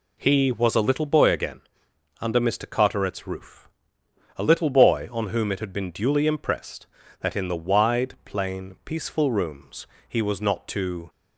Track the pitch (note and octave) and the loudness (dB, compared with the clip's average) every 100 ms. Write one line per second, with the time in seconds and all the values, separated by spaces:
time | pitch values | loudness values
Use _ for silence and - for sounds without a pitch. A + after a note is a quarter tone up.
0 | _ _ C#3+ C#3+ C3+ A2 A#2 A2+ G#2+ C3 | _ _ 2 2 2 2 2 2 0 0
1 | D3+ D#3 A#2+ E2+ D#2+ C#2 _ _ _ _ | 2 4 4 2 -4 -8 _ _ _ _
2 | _ _ A#2 A#2+ A#2+ - - - G#2 G#2 | _ _ -2 0 0 -4 -8 0 2 2
3 | F#2+ - - E2+ - - - _ _ _ | -4 -4 -10 -10 -10 -20 -20 _ _ _
4 | _ _ _ - G#2+ - D#3 C3 A2+ D2+ | _ _ _ -4 2 2 4 6 6 6
5 | F2+ A#2 G#2 A2+ G#2+ F#2+ G#2 F#2+ F#2+ E2+ | -4 -4 -2 -2 -2 -2 -4 -6 -6 -4
6 | A#2 D3 D3+ D3+ - - - - - _ | -2 0 0 -2 -4 -6 -8 -20 -20 _
7 | - - F#2 G#2 F#2 F2 E2 G2+ A2 A#2+ | -20 -6 -4 -4 -4 -4 2 2 4 0
8 | B2+ - - G#2 F#2+ F#2+ F#2+ - - D#3+ | -4 -8 -8 -6 -4 -6 -10 -16 -8 -8
9 | - - D3 G#2+ E2+ C#2+ - - - - | -4 0 0 2 -2 -6 -18 -18 -18 -20
10 | _ A#2 G2+ G2 G#2 F2+ - G#2 F#2 F2 | _ -2 0 0 0 0 -4 -4 -4 -6
11 | E2 _ _ | -10 _ _